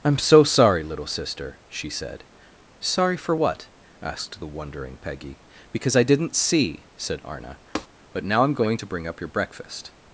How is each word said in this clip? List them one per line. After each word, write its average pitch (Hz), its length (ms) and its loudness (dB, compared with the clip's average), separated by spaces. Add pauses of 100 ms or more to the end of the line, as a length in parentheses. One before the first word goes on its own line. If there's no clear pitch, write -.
"I'm 147 140 2
so 156 260 8
sorry, 104 400 4
little 76 220 -8
sister!" - 600 -10
she - 200 -10
said. - 380 -10 (540)
"Sorry 185 380 0
for 160 180 -2
what?" 151 340 0 (340)
asked - 380 -10
the 80 80 -8
wondering 71 480 -10
Peggy. 71 460 -12 (300)
"Because - 220 -2
I 123 100 6
didn't 143 320 2
see," 110 500 0 (100)
said - 260 -6
Arna. 65 380 -12 (520)
"But 92 120 -6
now 107 200 4
I'm 143 100 2
going 113 240 2
to 107 100 -8
bring 87 220 -8
up 85 140 -8
your 82 80 -8
breakfast." - 640 -8 (200)